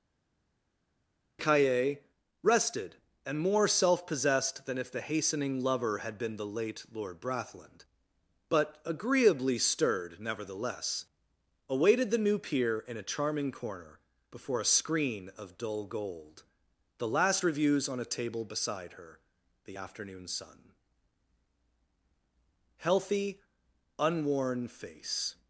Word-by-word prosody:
Kaye, 140 -2 +4 0.4
rested, - - +3 0.3
and 145 +3 -3
more 205 +5 +4
self 180 -4 +4
possessed 135 -3 +1
than 130 -1 -4
if 125 - -6
the - - -4
hastening 145 -3 0
lover 125 -5 0
had 110 -3 -8
been 110 -1 -4
the 105 0 -6
late 110 +1 -6
Lord 100 -6 -8
Brathland, 130 +2 -7 0.6
but 150 -1 +2
agreeably 165 - +3
stirred 85 -4 +2
nevertheless, 105 -3 -4 0.6
awaited 210 - +5
the 235 - +3
new 210 -1 +2
peer 120 - 0
in 120 +1 -10
a 105 - -8
charming 145 +5 -2
corner 85 -10 -11 0.3
before - - -4
a - - +6
screen 130 - +1
of 95 -4 -14
dull 105 -3 -5
gold, 80 -7 -9 0.5
the - - -3
last 190 - +3
reviews 145 -5 +2
on 130 -2 -5
a - - -3
table 115 -1 -4
beside 105 - -4
her, - - -19 0.4
the 95 - -13
afternoon 95 -1 -12
sun 90 - -8 2.1
healthy 195 +2 0 0.6
unworn 140 -6 0
face. - - -5
130 Hz, 115 wpm, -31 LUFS, 110-155 Hz, 2.1 s, a